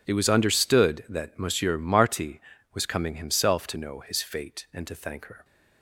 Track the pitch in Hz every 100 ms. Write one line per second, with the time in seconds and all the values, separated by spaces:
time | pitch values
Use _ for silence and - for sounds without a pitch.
0 | - 101 98 107 107 - - 135 90 76
1 | - 87 76 - 92 - 95 82 82 104
2 | 113 - 76 69 - - _ 101 - 95
3 | 82 78 80 - 107 87 - 80 76 69
4 | - 98 - 78 69 - - 87 85 -
5 | 80 73 - - _ _ _ _